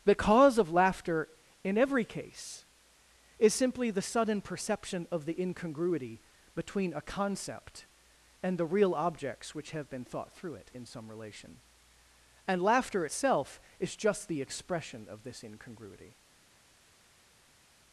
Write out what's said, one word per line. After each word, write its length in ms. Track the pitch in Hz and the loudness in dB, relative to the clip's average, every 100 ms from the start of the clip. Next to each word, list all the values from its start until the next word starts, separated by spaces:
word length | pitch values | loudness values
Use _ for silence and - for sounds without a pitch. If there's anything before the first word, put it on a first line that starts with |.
The 120 | - | 4
cause 420 | 202 202 220 277 226 | 4 6 10 10 8
of 140 | 165 | 4
laughter 680 | 170 185 180 - 160 147 - _ _ | 6 4 2 -2 -2 -2 -10 _ _
in 140 | 190 202 | 0 2
every 280 | 277 277 | 4 2
case 600 | 202 156 - - - - - _ _ _ _ _ _ - | 0 -6 -12 -14 -14 -16 -18 _ _ _ _ _ _ 4
is 160 | 220 | 4
simply 380 | - 254 254 240 | 6 0 0 -2
the 100 | 196 | -2
sudden 400 | - 233 220 208 | -2 0 0 -2
perception 680 | - 180 - 202 - 185 170 | -4 -8 -4 -4 -4 -6 -4
of 140 | 175 | -4
the 140 | 147 165 | -4 -2
incongruity 840 | 185 170 175 147 175 160 123 113 _ _ _ | -4 -4 -6 -2 -2 -2 -4 -12 _ _ _
between 360 | - - 202 180 | -10 -4 -2 -2
a 100 | 151 | -4
concept 840 | - - 202 190 - 110 - - - _ _ _ _ _ | -8 -4 -2 -2 -8 -12 -16 -20 -20 _ _ _ _ _
and 160 | 185 180 | -4 0
the 80 | |
real 300 | 165 196 190 | 2 4 4
objects 580 | 156 170 151 135 107 - | 4 -2 -2 -8 -8 -12
which 180 | 156 - | -12 -8
have 200 | 156 139 | -10 -8
been 140 | 131 | -10
thought 280 | 123 143 - | -8 -8 -10
through 220 | - 185 | -12 -12
it 160 | 110 - | -12 -14
in 140 | 127 117 | -16 -14
some 200 | 123 110 | -14 -14
relation, 540 | 110 110 - - 82 _ _ _ _ _ _ _ - - | -12 -12 -14 -18 -20 _ _ _ _ _ _ _ -10 -2
and 140 | 185 | 0
laughter 440 | 190 254 - 196 | 4 2 2 -2
itself 560 | 156 - 269 180 131 - - - | -2 0 2 2 0 -12 -20 -8
is 180 | 180 - | -8 0
just 320 | 214 202 - | 0 0 -6
the 140 | 156 | -6
expression 680 | 131 - - 170 - 120 104 | -6 -10 -6 -6 -6 -14 -14
of 140 | 107 | -14
this 200 | 123 113 | -14 -14
incongruity. 760 | 113 107 - 110 107 90 90 - _ _ _ _ _ _ _ _ _ _ _ _ _ _ _ _ _ | -16 -16 -18 -16 -18 -18 -20 -20 _ _ _ _ _ _ _ _ _ _ _ _ _ _ _ _ _